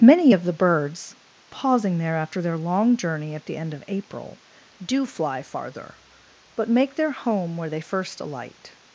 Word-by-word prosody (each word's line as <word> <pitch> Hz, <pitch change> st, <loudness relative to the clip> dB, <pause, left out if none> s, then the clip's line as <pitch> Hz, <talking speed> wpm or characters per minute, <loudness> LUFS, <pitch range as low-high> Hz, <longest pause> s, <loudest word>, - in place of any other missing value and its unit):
Many 285 Hz, +1 st, +11 dB
of 180 Hz, -5 st, +5 dB
the 180 Hz, -, +1 dB
birds, 165 Hz, -2 st, +1 dB, 0.3 s
pausing 240 Hz, -9 st, +1 dB
there 165 Hz, -1 st, -1 dB
after 160 Hz, +3 st, -3 dB
their 170 Hz, -1 st, -2 dB
long 190 Hz, +9 st, +3 dB
journey 155 Hz, -7 st, -4 dB
at 155 Hz, -, -11 dB
the -, -, -6 dB
end 160 Hz, 0 st, -6 dB
of 145 Hz, -, -11 dB
April, 200 Hz, +1 st, -8 dB, 0.4 s
do 265 Hz, +8 st, 0 dB
fly 255 Hz, -, -4 dB
farther, -, -, -10 dB, 0.6 s
but 225 Hz, 0 st, -2 dB
make 265 Hz, +3 st, +4 dB
their 310 Hz, -1 st, +1 dB
home 195 Hz, -11 st, -2 dB
where 165 Hz, -1 st, -5 dB
they 155 Hz, 0 st, -5 dB
first 190 Hz, +4 st, -5 dB
alight. 135 Hz, -5 st, -11 dB
180 Hz, 175 wpm, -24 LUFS, 160-235 Hz, 0.6 s, Many